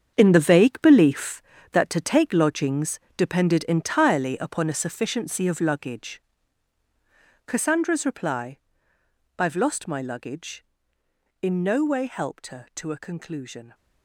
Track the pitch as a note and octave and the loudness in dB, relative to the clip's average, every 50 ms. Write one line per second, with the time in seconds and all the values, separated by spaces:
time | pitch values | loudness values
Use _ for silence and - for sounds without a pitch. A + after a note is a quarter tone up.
0 | _ _ _ - G#3+ G3 F3+ E3 D3 - F3+ F3 G#3 C4 - - - D#4+ D4 A#3 | _ _ _ 6 6 8 8 6 6 6 6 6 6 4 2 4 6 8 8 8
1 | E3 C#3+ C3+ - - - - - _ _ _ - - _ - F3+ - _ - E3+ | 8 4 2 -2 -10 -12 -12 -14 _ _ _ -20 -20 _ -2 -2 -2 _ -4 -6
2 | - - - D4+ E4 - - E3+ D#3 D3+ - - D3+ C3+ C3+ C#3+ D3+ - - - | -4 0 2 2 2 2 2 2 2 2 0 -2 -4 -4 -2 -4 -4 -6 -8 -12
3 | _ _ _ - F3+ - - F3+ F3+ E3+ E3+ D#3+ - - E3+ E3 - - - D4+ | _ _ _ -4 -4 -2 0 0 2 2 2 0 0 0 -2 -2 -2 -2 0 2
4 | D#4 C#4 F3+ C#3 C3 C3 C3 - C#3+ - - - D#3+ D#3 D3 - - E3 - - | 2 2 2 0 -2 -4 -6 -8 -8 -8 -6 -4 -4 -4 -4 -6 -8 -8 -6 -6
5 | A3+ - - A#3+ - - - - F#3 F3+ E3+ - E3 D#3 D3+ - - C3+ A#2+ A2 | -6 -4 -4 -6 -6 -6 -6 -4 -2 -4 -2 -2 -2 -2 -2 -4 -6 -12 -12 -12
6 | - - - - _ _ _ _ _ _ _ _ _ _ _ _ _ _ _ _ | -14 -18 -18 -20 _ _ _ _ _ _ _ _ _ _ _ _ _ _ _ _
7 | _ _ _ _ _ _ _ _ _ - - A#3 - D4+ D#4 E4+ E4 - E4+ D4 | _ _ _ _ _ _ _ _ _ -6 -4 -2 0 0 0 0 0 0 -2 -2
8 | - C#4 - - - D#3+ C3 A#2+ A#2+ B2 C#3 _ _ _ _ _ _ _ _ _ | -2 -4 -6 -4 -6 -6 -4 -6 -8 -12 -16 _ _ _ _ _ _ _ _ _
9 | _ _ _ _ _ _ _ - F3+ E3 D3 F3 F#3+ D4 - - - - D3 C3+ | _ _ _ _ _ _ _ -4 -4 -4 -2 -2 -2 -2 -4 -6 -8 -8 -8 -6
10 | C3 B2+ A#2+ B2 - A#2+ C3 E3 - - - - _ _ _ _ _ _ _ _ | -6 -8 -10 -10 -10 -12 -12 -12 -14 -16 -18 -18 _ _ _ _ _ _ _ _
11 | _ _ _ _ _ _ _ _ - F#3+ F3+ F3+ F3 F#3+ G#3+ C#4 D#4 D4 C#4+ B3+ | _ _ _ _ _ _ _ _ -4 -2 -2 -2 -2 0 0 0 0 0 -2 -4
12 | C4 B3+ - - D#3 C#3 - - - - C3 B2 B2 _ _ - - D#3 D#3 D3 | -4 -6 -6 -8 -8 -8 -8 -12 -18 -18 -18 -18 -20 _ _ -12 -10 -8 -10 -10
13 | - - F3 D#3+ - - E3+ C#3+ C3 - - A#2+ A#2 A#2 _ _ _ _ _ _ | -10 -12 -12 -12 -10 -10 -10 -10 -10 -12 -16 -18 -20 -20 _ _ _ _ _ _